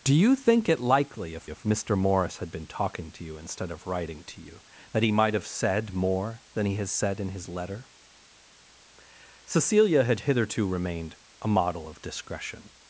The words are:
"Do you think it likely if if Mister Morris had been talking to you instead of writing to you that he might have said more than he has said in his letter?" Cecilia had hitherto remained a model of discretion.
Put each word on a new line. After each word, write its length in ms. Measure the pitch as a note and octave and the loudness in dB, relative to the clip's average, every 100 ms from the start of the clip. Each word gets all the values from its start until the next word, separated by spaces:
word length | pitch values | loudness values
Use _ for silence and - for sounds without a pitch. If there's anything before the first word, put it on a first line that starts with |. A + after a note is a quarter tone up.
"Do 120 | - | 6
you 200 | D3 A3 | 6 6
think 320 | C4 - A#3 A3 | 4 4 4 2
it 120 | D3+ | 0
likely 560 | B2 C3+ C#3+ - E2+ | 2 2 2 -6 -8
if 160 | D#2+ - | -8 -10
if 160 | D2+ G#2+ | -4 0
Mister 280 | G#2+ - | 0 2
Morris 440 | G2 G2 F#2+ F2 - | 2 4 2 2 -4
had 120 | E2 | -8
been 160 | E2 D#2+ | -8 -10
talking 460 | - G2 - D#2+ | -4 -4 -4 -12
to 120 | - | -12
you 120 | E2 D#2 | -12 -12
instead 340 | E2 - F2+ | -12 -10 -8
of 160 | E2 F#2 | -8 -6
writing 380 | F2+ E2 D2+ | -6 -6 -10
to 160 | - - | -14 -18
you 220 | D#2+ - - - - | -18 -20 -20 -20 -4
that 100 | A2 | 0
he 100 | A2 | 2
might 220 | G#2+ A2 | 4 2
have 120 | G#2 - | 0 -4
said 460 | - A2 G2 A2+ | -2 0 0 -2
more 500 | F#2 F#2 F#2 G#2+ A2+ - | -2 0 0 -2 -10 -10
than 120 | A2 G2+ | -4 -2
he 100 | G2+ | -2
has 140 | G2 | -4
said 300 | - G2+ G2 | -2 -2 -2
in 80 | F#2+ | -6
his 220 | G2 F2 | -8 -8
letter?" 400 | F2 F2+ G#2 - - - - - - _ - - - - - - - - - | -8 -8 -10 -14 -20 -20 -20 -20 -20 _ -20 -20 -20 -20 -20 -20 -20 -20 -20
Cecilia 600 | - E3 - G#3 G#3+ D3+ | -2 -2 4 4 6 6
had 160 | A#2+ A2 | 4 2
hitherto 460 | - B2 G#2+ - G2+ | 2 2 2 0 0
remained 520 | F#2 F2+ E2+ D#2+ - _ - | 0 -2 -4 -8 -12 _ -6
a 60 | G#2+ | 2
model 380 | G2+ F2 E2+ D#2 | 2 2 -2 -10
of 140 | D#2+ | -12
discretion. 720 | F2 - - E2 - D2+ - - | -12 -12 -10 -10 -10 -14 -20 -20